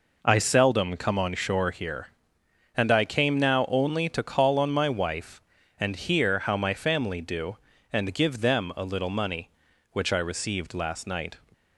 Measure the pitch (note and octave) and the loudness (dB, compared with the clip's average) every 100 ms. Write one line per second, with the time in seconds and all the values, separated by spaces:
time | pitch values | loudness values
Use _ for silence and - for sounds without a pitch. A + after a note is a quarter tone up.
0 | _ _ A#2+ G#2+ - B2+ C3 A2+ F2+ - | _ _ 4 4 6 6 6 4 0 -2
1 | - G2+ F2+ F2 - F#2+ F#2 - E2+ C#2 | 0 0 -2 -4 -2 0 0 -2 -8 -8
2 | - _ _ _ _ _ _ - A2+ A2+ | -12 _ _ _ _ _ _ -2 4 4
3 | G#2+ - C#3+ C#3+ C#3 C3 - C3 C#3+ D#3 | 4 0 0 2 2 2 2 0 0 0
4 | E3 - - - C3+ C#3 C#3+ C#3+ D3 A2 | -2 -4 -2 2 4 4 0 0 0 0
5 | F2 D#2+ - - _ _ _ _ G2+ F#2+ | -2 -2 -10 -20 _ _ _ _ -6 -4
6 | - F3 G#2+ F#2+ - G2+ G2 G2 D#3 D#3+ | -2 2 2 2 0 0 0 -2 -2 0
7 | A2+ F2 E2 E2+ D#2+ G#2 _ _ _ A2+ | -2 -6 -6 -6 -6 -8 _ _ _ -2
8 | F#2+ F2+ D#3 B2 A#2 C3 F#2 - F#2 F#2+ | -2 0 -2 2 2 2 -2 -6 -6 -2
9 | F#2 G#2 G2+ E2+ E2+ _ _ _ _ G2+ | -2 -2 -4 -6 -10 _ _ _ _ -4
10 | F#2+ F#2 E2+ F2 - F#2+ E2+ F2+ E2 D#2+ | 0 0 0 -4 -4 -4 -6 -6 -6 -6
11 | - F2+ D#2+ - _ _ _ | -6 -6 -8 -14 _ _ _